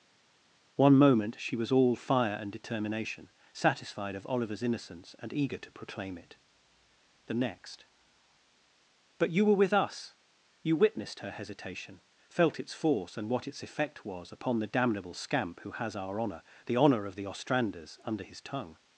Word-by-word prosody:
One 140 +1 +9
moment 125 -6 +7
she - - -4
was 115 -1 -2
all 130 -2 +6
fire 125 -3 +1
and 105 -1 -6
determination, 110 0 -5 0.2
satisfied 100 -1 -1
of 95 - -11
Oliver's 120 -4 -3
innocence 115 -8 -5
and 115 -2 -10
eager 140 -3 -1
to - - -15
proclaim 95 -3 -10
it. - - -21 0.9
The - - -5
next 115 -7 -4 1.3
but - - +2
you 205 +5 +4
were 210 - +8
with 200 -1 +4
us. 200 -2 +1 0.5
You - - +3
witnessed 435 0 +2
her - - -8
hesitation - - -11 0.3
felt 170 -3 +3
its - - -8
force 155 -3 0
and 110 -1 -6
what 125 0 -1
its 140 +1 -9
effect 150 -1 -5
was 90 -2 -10
upon 125 -3 -2
the 110 - -2
damnable 105 -6 0
scamp 85 - -3
who 100 - -10
has 110 +2 -5
our 95 +1 -5
honour 115 -4 -4 0.2
the 120 - -1
honour 125 -6 +6
of 100 - -9
the 100 0 -8
Ostranders 95 - -3
under 110 -5 -5
his - - -15
tongue. - - -9
115 Hz, 165 wpm, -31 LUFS, 100-130 Hz, 1.3 s, One